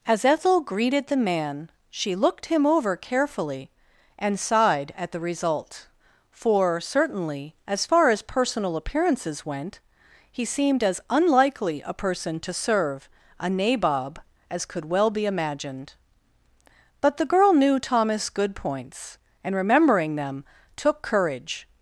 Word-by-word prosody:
As 225 -1 +1
Ethel 345 +6 +5
greeted 255 +3 -1
the 285 - 0
man 160 - -2 0.2
she 195 -5 -3
looked 305 - 0
him 320 -3 +2
over 295 - +3
carefully 190 - -3 0.5
and 200 -1 -2
sighed 215 -11 +2
at 175 -2 -8
the 175 - -7
result; 170 -2 -5 0.4
for 190 -7 +1
certainly, 165 - -2
as 200 0 -1
far 330 -1 +5
as 215 -3 +1
personal 235 -9 -2
appearances 250 - -2
went, 150 +6 -8 0.5
he 245 - -5
seemed 275 0 +1
as 185 -3 0
unlikely 260 - +3
a 180 - -7
person 180 -4 -4
to 180 - -7
serve 170 - -1 0.3
a 180 - -3
"nabob" 180 - 0 0.3
as 175 0 -4
could 170 -4 -9
well 195 +7 +2
be 215 -1 -3
imagined. 145 -7 -5 1.1
But 285 0 +3
the 320 - -1
girl 385 +5 +6
knew 275 -4 +5
Thomas' 220 -4 0
good 200 0 -2
points, 135 -7 -9 0.2
and 190 +1 -4
remembering 200 - +4
them, 140 -1 -6 0.3
took 300 +1 0
courage. 175 - -2
200 Hz, 140 wpm, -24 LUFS, 165-265 Hz, 1.1 s, girl